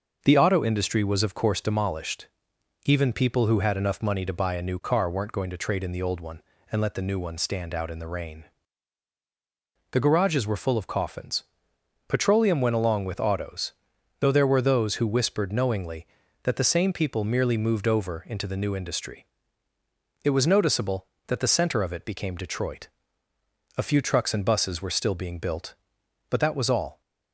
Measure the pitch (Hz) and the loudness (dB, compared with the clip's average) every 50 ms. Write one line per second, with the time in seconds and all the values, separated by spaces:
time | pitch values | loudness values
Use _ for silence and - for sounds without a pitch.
0 | _ _ _ _ _ - 147 139 151 185 190 170 110 113 110 104 101 - - 110 | _ _ _ _ _ 6 6 6 6 6 4 4 2 2 0 0 0 2 2 2
1 | 104 98 101 98 110 101 - - - 110 98 - - 110 107 107 104 98 78 80 | 2 2 2 2 0 -2 -2 0 0 0 0 0 -2 0 0 0 0 -2 -2 -6
2 | 80 - - - - _ _ _ _ _ _ _ _ _ _ _ _ - 143 135 | -6 -8 -10 -10 -12 _ _ _ _ _ _ _ _ _ _ _ _ 2 2 4
3 | 139 127 - - 131 120 - 127 117 107 113 101 98 107 101 95 101 101 95 - | 2 0 2 0 0 0 2 2 2 4 4 2 2 2 0 2 0 0 0 0
4 | - 104 101 98 95 92 87 87 95 92 90 87 90 90 92 87 - - 123 113 | -2 -2 0 0 -2 -4 -2 -2 -2 -2 -2 -2 -2 -4 -4 -4 -2 0 0 0
5 | 95 87 87 95 104 107 - 101 92 92 87 87 - - 104 95 92 90 90 90 | 0 0 -2 -4 -4 -4 -4 -4 -4 -4 -6 -6 -4 -4 -2 -2 -2 -4 -4 -2
6 | 92 90 92 85 82 80 82 85 _ _ _ _ _ _ - 107 107 104 _ - | -2 -2 -2 -4 -6 -12 -12 -14 _ _ _ _ _ _ -2 -2 -2 -2 _ -4
7 | 95 95 98 95 87 85 82 85 - - 101 92 87 82 85 82 82 80 82 82 | -4 -2 -2 -4 -4 -6 -6 -6 -6 -4 -4 -6 -4 -6 -6 -6 -6 -6 -8 -10
8 | 82 82 87 87 85 80 78 78 78 _ _ _ _ _ _ _ _ _ _ _ | -8 -8 -6 -8 -8 -8 -12 -16 -20 _ _ _ _ _ _ _ _ _ _ _
9 | _ _ _ _ _ _ _ _ _ _ _ _ _ _ _ _ _ _ - 127 | _ _ _ _ _ _ _ _ _ _ _ _ _ _ _ _ _ _ -2 2
10 | 120 147 151 170 190 190 156 139 107 104 107 98 - 139 127 113 98 - - 101 | 4 4 4 4 2 2 2 0 0 0 -4 -2 0 0 0 0 -2 -2 -2 -2
11 | 87 80 - - - - - - - _ _ _ _ _ _ _ _ _ _ _ | -2 -2 -6 -14 -10 -8 -8 -8 -8 _ _ _ _ _ _ _ _ _ _ _
12 | _ _ - 123 - - 208 226 226 208 175 143 127 120 117 113 113 113 110 101 | _ _ -4 0 2 4 4 4 4 4 2 2 2 2 2 2 2 2 2 0
13 | 98 92 92 - 113 107 101 87 78 73 - - - - _ _ _ _ _ _ | -2 -4 -4 -2 0 0 0 0 -2 -10 -8 -8 -8 -8 _ _ _ _ _ _
14 | _ _ _ _ - 139 135 143 143 131 135 131 120 139 135 123 110 107 - - | _ _ _ _ 0 2 4 4 4 4 4 4 4 4 4 4 2 0 0 0
15 | 120 107 101 123 120 - _ - 101 92 101 117 131 127 113 101 90 82 82 80 | -2 0 2 0 -2 0 _ -4 -4 -2 0 0 0 0 0 -2 -4 -6 -8 -10
16 | - _ _ _ _ _ _ _ _ 127 123 - 123 - - 170 185 196 180 - | -12 _ _ _ _ _ _ _ _ -2 0 0 0 2 2 2 2 0 0 0
17 | 160 139 - 113 104 107 120 127 131 123 117 110 107 113 113 107 101 113 110 110 | -2 0 0 -2 0 0 2 2 2 2 2 2 2 0 0 2 2 2 2 2
18 | 95 90 85 82 - - 113 95 - 92 95 95 101 104 98 95 92 85 82 - | 0 -2 -8 -8 -8 -8 -6 -6 -4 -4 -2 -2 -2 -2 -2 -4 -4 -6 -8 -8
19 | - - 64 - _ _ _ _ _ _ _ _ _ _ _ _ _ _ _ _ | -8 -10 -14 -16 _ _ _ _ _ _ _ _ _ _ _ _ _ _ _ _
20 | _ _ _ _ - 147 135 135 127 160 190 208 185 151 - - 107 98 95 95 | _ _ _ _ -2 2 2 2 4 4 4 4 4 2 0 0 -2 -2 -4 -4
21 | _ _ _ _ _ - 127 - - 117 - - 175 170 - 113 95 85 87 85 | _ _ _ _ _ -6 -4 -2 0 0 2 2 0 2 2 0 0 0 -4 -6
22 | _ - 98 - - 95 90 87 90 - - - 104 80 69 - - _ _ _ | _ -8 -6 -4 -4 -6 -4 -6 -8 -8 -6 -6 -6 -6 -6 -10 -16 _ _ _
23 | _ _ _ _ _ _ _ _ _ _ _ _ _ _ _ - 113 - 143 143 | _ _ _ _ _ _ _ _ _ _ _ _ _ _ _ -6 -2 2 2 2
24 | 131 - - 127 - - - 107 95 107 110 101 - 95 90 80 98 90 - - | 2 2 0 0 2 0 -4 0 2 2 2 2 0 -2 -4 -6 -6 -4 -4 -2
25 | - 110 95 87 92 87 87 82 - 90 80 82 - - - _ _ _ _ _ | 0 0 -2 -2 -4 -8 -6 -4 -4 -4 -4 -4 -8 -14 -20 _ _ _ _ _
26 | _ _ _ _ _ _ - 117 151 156 - 143 120 120 127 104 80 71 - _ | _ _ _ _ _ _ 0 0 0 0 0 0 0 2 2 0 0 -4 -10 _
27 | _ _ _ _ _ _ | _ _ _ _ _ _